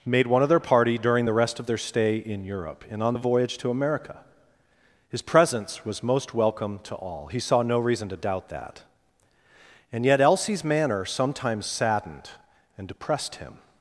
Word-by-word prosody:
made 125 Hz, 0 st, +3 dB
one 125 Hz, +2 st, +4 dB
of 140 Hz, -, +4 dB
their 170 Hz, 0 st, +6 dB
party 120 Hz, -5 st, +4 dB
during 120 Hz, +1 st, +2 dB
the 115 Hz, -, +1 dB
rest 115 Hz, +1 st, +1 dB
of -, -, -10 dB
their 115 Hz, -2 st, -1 dB
stay 110 Hz, -1 st, 0 dB
in 110 Hz, -3 st, -7 dB
Europe 95 Hz, -4 st, -9 dB
and 105 Hz, 0 st, -7 dB
on 115 Hz, +1 st, +1 dB
the 120 Hz, -, -2 dB
voyage 125 Hz, 0 st, 0 dB
to 125 Hz, 0 st, -3 dB
America. 140 Hz, +3 st, -3 dB, 0.9 s
His -, -, -6 dB
presence 125 Hz, -, +3 dB
was 105 Hz, 0 st, -7 dB
most 130 Hz, +2 st, -1 dB
welcome 110 Hz, -2 st, -1 dB
to -, -, -10 dB
all; 80 Hz, -6 st, -11 dB
he 125 Hz, -, -5 dB
saw 120 Hz, 0 st, +2 dB
no 120 Hz, 0 st, +1 dB
reason 120 Hz, -3 st, -1 dB
to 95 Hz, -, -9 dB
doubt 95 Hz, -3 st, -5 dB
that, -, -, -13 dB, 1.1 s
and 115 Hz, +2 st, -4 dB
yet 135 Hz, 0 st, +6 dB
Elsie's 190 Hz, +5 st, +4 dB
manner 150 Hz, -11 st, 0 dB
sometimes 125 Hz, -3 st, -2 dB
saddened 105 Hz, -, -2 dB, 0.5 s
and -, -, -12 dB
depressed -, -, -5 dB
him. -, -, -17 dB
120 Hz, 185 wpm, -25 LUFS, 110-130 Hz, 1.1 s, their